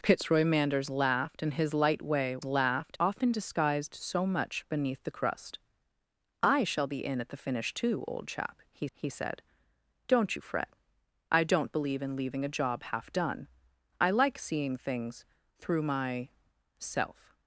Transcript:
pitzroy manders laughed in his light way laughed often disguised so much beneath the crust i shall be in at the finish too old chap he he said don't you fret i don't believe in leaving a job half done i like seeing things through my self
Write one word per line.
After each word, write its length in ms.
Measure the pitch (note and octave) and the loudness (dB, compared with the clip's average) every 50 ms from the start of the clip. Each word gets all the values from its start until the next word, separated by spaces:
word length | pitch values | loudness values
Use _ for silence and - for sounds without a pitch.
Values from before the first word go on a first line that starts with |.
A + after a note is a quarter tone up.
| - | 6
pitzroy 400 | - F#3+ - - - E3 D#3 D#3+ | 4 4 4 4 2 4 4 4
manders 460 | E3 D#3+ D3+ D3 C#3+ C#3+ C#3 C#3 C#3 | 4 4 2 2 2 0 0 -2 -2
laughed 540 | C3+ C#3 C#3 C3 B2+ B2 C#3 D#3+ - - D#3+ | 0 0 2 2 2 0 -2 -4 -6 -4 -4
in 80 | D#3 | -2
his 220 | C3+ D#3 D#3+ D3 D3+ | 0 0 0 0 2
light 280 | D3+ D3+ D3+ D#3+ - | 4 4 4 2 0
way 320 | - D3 D3+ C#3+ C3+ B2+ B2+ C3 C3+ | -2 -2 0 0 0 -2 -4 -4 -4
laughed 540 | C3+ C#3 C#3 C3 B2+ B2+ C#3 E3+ - - - | 0 2 2 2 2 2 0 -4 -8 -2 0
often 320 | E3+ F#3+ G#3 - C4 A#3+ | 0 0 2 2 0 2
disguised 640 | A3+ A3 - - - - D#3 D3 D3 D3 C#3+ - - | 2 0 -4 -4 0 2 2 2 2 0 -2 -6 -10
so 320 | - - - - F3+ F#3 | -12 -10 -2 -2 0 0
much 400 | F#3+ F#3+ D#3+ A#2+ - - - - _ | 2 0 0 -2 -2 -4 -10 -6 _
beneath 320 | D#3 D3 C#3+ C3+ C3+ - _ | -2 0 0 -2 -2 -4 _
the 80 | - | -10
crust 460 | - - C3+ A#2+ - - - - - - _ _ _ _ _ _ _ _ _ _ _ _ _ _ _ _ - | -6 -2 -2 -2 -2 -4 -12 -18 -18 -18 _ _ _ _ _ _ _ _ _ _ _ _ _ _ _ _ 2
i 200 | G3+ C4+ D4 G#3+ | 4 4 4 2
shall 220 | - - D#3+ C#3+ | 0 2 0 0
be 180 | C#3 C#3+ C3 - | 0 -2 -4 -2
in 160 | C#3 C3+ B2+ | -2 -2 -2
at 100 | A#2 - | -2 -4
the 140 | - - - | -8 -8 -4
finish 300 | C#3 B2+ A#2 A2+ - - | -2 -2 -2 -2 -4 -4
too 300 | - - A#3+ G#3+ C3 - | 0 0 0 0 0 -2
old 220 | - - - - | -4 -6 -6 -6
chap 340 | - - - - - - _ - _ | -8 -6 -6 -6 -6 -8 _ -20 _
he 180 | _ - D3+ C#3 | _ -6 -6 -6
he 180 | _ _ - C#3+ | _ _ -6 -6
said 340 | - - - - - - _ _ _ _ _ _ _ _ _ _ _ _ _ - | -4 -4 -6 -6 -6 -8 _ _ _ _ _ _ _ _ _ _ _ _ _ 4
don't 280 | B3+ A#3+ G#3+ - - | 4 4 4 2 -2
you 60 | - | -8
fret 320 | - - - E2+ - _ _ _ _ _ _ _ _ _ _ _ _ _ | -6 -4 -4 -4 -4 _ _ _ _ _ _ _ _ _ _ _ _ _
i 140 | - E3 E3 | 2 2 4
don't 280 | D#3 F#3+ D#3+ C#3 A#2 | 4 2 2 2 0
believe 300 | - D#3 D3 C#3+ C3+ C3+ | -2 -2 0 0 -2 -2
in 140 | C#3 C3+ C3+ | -4 -4 -2
leaving 300 | C3+ C3 C3 B2+ C3+ C#3 | -2 -4 -2 -2 -2 -4
a 80 | C#3+ C#3+ | -4 -2
job 300 | - C#3 B2+ A#2+ A#2+ - | -2 0 0 -2 -4 -6
half 280 | - - A2+ - - | -6 -6 -6 -6 -4
done 360 | - F3+ F3 C#3 F#2 - C#3 - _ _ _ _ _ _ _ _ _ _ | -2 -2 0 0 -2 -6 -8 -16 _ _ _ _ _ _ _ _ _ _
i 100 | - F3+ | 2 2
like 280 | G3 A3+ C4+ C#4+ - | 4 4 2 2 0
seeing 400 | - - - D#3+ D3+ C#3+ C3+ C3 | -6 -8 -4 -2 -2 0 -2 -4
things 480 | B2+ - C#3+ B2+ A#2+ A#2 A#2 - - - _ _ _ _ _ _ | -4 -4 -4 -4 -2 -4 -6 -10 -12 -20 _ _ _ _ _ _
through 240 | _ - - F3 D#3+ | _ -4 -2 0 0
my 480 | D3+ D3 C#3 C3+ C3 B2+ B2 B2 B2 - _ _ _ _ _ _ _ _ _ | 0 0 0 0 -2 -2 -2 -4 -6 -8 _ _ _ _ _ _ _ _ _
self 560 | _ - - - C#3 G2+ - - - - - _ _ _ | _ -14 -6 -2 -2 -2 -2 -4 -20 -20 -20 _ _ _